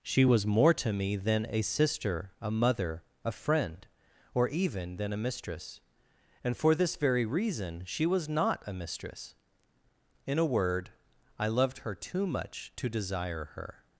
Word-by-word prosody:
She 130 - +5
was 120 -5 +6
more 110 +11 +7
to 115 -8 -1
me 100 0 -1
than 110 +2 +1
a 110 -1 +1
sister, 100 - +1
a 105 - -3
mother, 110 -8 +1 0.2
a 115 - -1
friend, 115 - -1 0.5
or 125 0 +4
even 100 - -2
than 105 +1 -3
a 105 +1 -3
mistress, 120 -10 -5 0.6
and 125 0 -1
for 155 0 +5
this 175 +1 +1
very 125 -5 +3
reason 110 - -2
she 125 - 0
was 175 -3 +1
not 155 +2 +1
a 105 - -5
mistress; 85 -3 -8 0.9
in 140 +3 0
a 165 -2 +3
word, 90 -5 +1 0.5
I 110 - +1
loved 130 +4 +2
her 110 - -5
too 190 - -3
much 180 - -5
to 125 - -2
desire 90 -7 -4
her. - - -11
110 Hz, 165 wpm, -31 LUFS, 95-145 Hz, 0.9 s, more